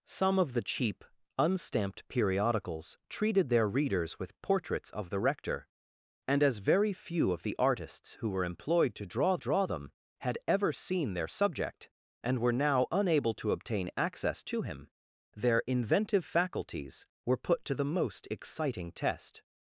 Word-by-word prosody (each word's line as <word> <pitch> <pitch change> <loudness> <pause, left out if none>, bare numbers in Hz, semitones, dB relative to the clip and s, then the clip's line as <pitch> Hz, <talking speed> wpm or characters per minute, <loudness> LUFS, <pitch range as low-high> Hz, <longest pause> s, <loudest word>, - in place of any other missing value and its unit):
Some 190 0 +3
of 165 -9 +2
the 120 - 0
cheap 115 -6 -1 0.3
unstamped 155 - +1
periodicals 100 -6 0
treated 205 - +2
their 115 -3 +5
readers 100 - 0
with - - -9
portraits - - 0
of 105 -4 -7
the 100 - -1
rector; - - -1 0.6
and 140 +2 +4
as 135 -5 +5
very 200 - +4
few 170 - 0
of 85 -2 -3
the - - -2
artists - - 0
who 110 - -3
were 95 -1 0
employed 125 - +1
to 105 - -7
draw 185 - +2
draw 195 +2 +1
them 70 - -6 0.3
had 125 -1 -2
ever 200 0 +3
seen 165 - -1
their 85 -3 -2
subject, 200 -7 -1 0.3
and 125 +2 +1
were 120 +1 +3
now 130 0 +3
unable 160 - +3
to 105 - -2
obtain 95 -5 -2
access - - 0
to - - -2
him, - - -8 0.5
their 115 +1 +3
inventive 165 - +2
faculties 145 - -2 0.2
were 125 +1 +1
put 170 -1 +1
to 140 - -1
the 140 +2 -1
most 180 - -1
exciting 120 - -2
test. - - -2
125 Hz, 160 wpm, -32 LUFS, 100-170 Hz, 0.6 s, their